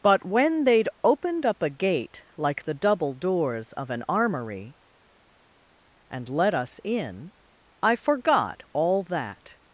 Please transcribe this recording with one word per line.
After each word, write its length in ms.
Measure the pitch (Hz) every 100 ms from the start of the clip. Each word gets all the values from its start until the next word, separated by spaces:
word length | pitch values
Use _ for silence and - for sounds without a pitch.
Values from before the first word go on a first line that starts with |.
But 240 | 202 196
when 380 | 185 220 302 320
they'd 260 | 262 226 220 _
opened 420 | 190 285 359 339
up 160 | 269 -
a 80 | 156
gate 540 | 139 190 160 - - -
like 300 | - 147 143
the 100 | -
double 400 | 143 202 202 147
doors 600 | 131 180 185 143 117 110
of 160 | - 131
an 140 | 120 117
armory, 720 | 190 233 147 113 98 107 - _ _ _ _ _ _ _ _ _ _ _ _ _
and 180 | 127 120
let 260 | 143 196
us 260 | 160 123 -
in, 480 | - 233 131 92 165 _ _ _ _ _
I 140 | 208 240
forgot 680 | - 285 311 254 104 - -
all 300 | 143 165 196
that. 560 | 175 175 113 98 - - _